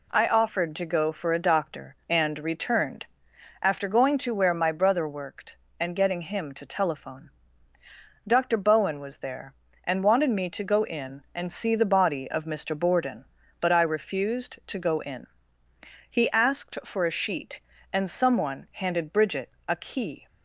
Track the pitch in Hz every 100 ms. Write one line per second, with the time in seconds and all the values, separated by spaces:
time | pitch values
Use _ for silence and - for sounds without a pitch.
0 | _ - 226 220 220 202 165 151 170 165
1 | 156 156 170 170 175 160 147 139 135 _
2 | - 170 156 151 156 160 - 226 147 -
3 | - _ _ _ - - 190 196 196 214
4 | 269 285 254 208 185 170 160 160 190 180
5 | 156 143 139 - - - _ _ 175 175
6 | 190 175 160 202 151 135 131 - 190 151
7 | 139 131 135 _ _ _ _ _ - -
8 | - _ - 240 254 220 196 220 190 147
9 | 139 - 135 127 131 _ _ _ - 190
10 | 190 240 294 202 180 - 196 208 - 156
11 | 131 139 _ - 180 - 226 220 208 190
12 | 180 139 135 160 156 151 - 151 175 180
13 | 147 113 - _ _ _ 170 175 165 156
14 | - 190 202 247 247 - - 196 170 160
15 | - 127 - _ _ _ _ _ - -
16 | _ - 233 220 240 277 - - - 202
17 | 170 - - 170 - - _ _ _ 190
18 | 190 - 254 233 147 135 - - 185 175
19 | 156 202 214 143 - _ - 175 - -
20 | 196 131 _ _